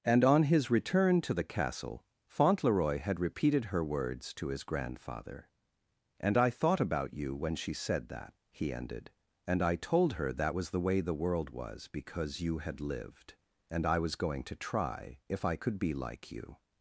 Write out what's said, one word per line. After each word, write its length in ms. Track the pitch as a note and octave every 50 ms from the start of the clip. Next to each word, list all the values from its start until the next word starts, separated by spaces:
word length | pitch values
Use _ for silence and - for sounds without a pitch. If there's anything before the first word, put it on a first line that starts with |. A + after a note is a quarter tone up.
| _
And 200 | B2+ A#2+ B2 B2
on 200 | C3 C#3+ D#3 D#3+
his 280 | C#3 E3 D#3 B2+ -
return 500 | A#2+ A2 - - - F#3 F#3+ F#3 F3+ F3
to 120 | - - G2
the 100 | E2+ -
Castle, 600 | - - - D2+ B1+ - - - A#1+ A#1 - _ _ _ _ _
Fauntleroy 720 | _ - - D3 E3+ G3+ - - B2+ G#2 F#2 D#2+ D2+ D2
had 220 | C#2+ D2+ G2+ F#2+ E2
repeated 460 | F2 E2 - - - D3 C#3+ C#3+ A#2+
her 180 | G2 F2+ F2 D#2+
words 500 | D2 D2 C#2+ C2 B1+ C2 B1+ - - -
to 140 | - -
his 160 | C#2 C#2 C#2 -
grandfather. 880 | - D#2+ C#2+ C2 B1 B1 - - - A#1+ A1+ - - - - - _ _ _ _ _ _ _ _ _ _ _ _ _ _ _
"And 180 | - G2+ G#2
I 120 | B2 B2 B2
thought 320 | - - - D#3+ F#3+ -
about 320 | C3 E2 D#2+ C#2+ C#2 - -
you 220 | D2 D2 C2+ C#2
when 200 | C#2+ D2+ D#2+ E2
she 180 | D2+ - - D2+
said 360 | - - - F#2 D2 B1 B1
that," 240 | D2 - - - _ _ _ _
he 220 | _ - E2 C#2+ B1
ended; 380 | A#1+ B1+ - A#1 A#1 - - _ _ _ _ _ _ _
"and 160 | - F#2 F2+
I 140 | F2+ E2+ F2
told 380 | E2 - - E3 F3 F3+ D#3
her 200 | - D#2 D2+ C2
that 240 | B1+ C2+ D#2 D#2 C#2+
was 160 | F#2 F2+ -
the 120 | - F#2
way 200 | F2 F#2 F#2+ G2
the 140 | E2+ F2 E2
world 340 | C#2+ E2 F2+ F2 E2 D#2 B1
was 380 | A#1+ B1 B1 G#1+ G#1+ B1+ -
because 540 | - - D2+ C2+ - - E2+ D#2+ D2 C#2 E2
you 180 | E2+ E2 E2 D#2
had 200 | D2+ E2 C#2+ C#2
lived, 560 | D2 C#2+ C#2 A#1+ G1+ G1+ - _ _ - - _ _ _ _ _ _ _
and 160 | E2 E2+ D#2+
I 100 | E2 E2
was 180 | E2+ E2 E2 -
going 280 | - - D#2+ D2 C2+ C2+
to 100 | - D#2+
try 640 | - - - - A2 F2 C2 - - - G1+ B1+ _ _ _
if 160 | F#2+ F#2 -
I 100 | F2+ E2
could 240 | - - A#2+ G#2+ F#2
be 160 | F#2+ E2 C#2+
like 360 | C2+ B1+ A1+ A#1+ - - -
you." 260 | - A1+ - - - _ _ _ _ _